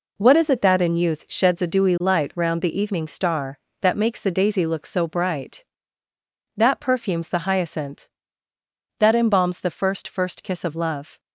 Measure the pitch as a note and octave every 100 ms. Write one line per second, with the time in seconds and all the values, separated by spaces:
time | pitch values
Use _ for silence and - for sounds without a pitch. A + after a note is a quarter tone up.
0 | _ _ G#3+ D#4 D#4+ B3+ F#3+ F#3 F3 E3+
1 | E3+ D#3 - - F3+ F3 E3+ F#3+ F#3+ F3
2 | F3+ F#3 C#3+ - E3+ E3 E3+ F#3+ G#3 F3+
3 | D#3+ - F3+ D#3+ C3+ C#3 _ _ F#3 F#3
4 | A3 - G3+ F3 G3+ G3+ D#3+ D#3+ - F#3
5 | E3+ F3 F#3 D3+ - - _ _ _ _
6 | _ _ _ _ _ - A#3 - - B3+
7 | - E3+ E3 F3 E3 F#3+ E3+ - C#3+ D3
8 | _ _ _ _ _ _ _ _ _ _
9 | G#3+ A#3 A#3 F#3+ F3+ F#3 F3 - F#3+ F#3+
10 | - - F#3 - - F3+ E3 D#3+ E3 D3
11 | C#3+ - _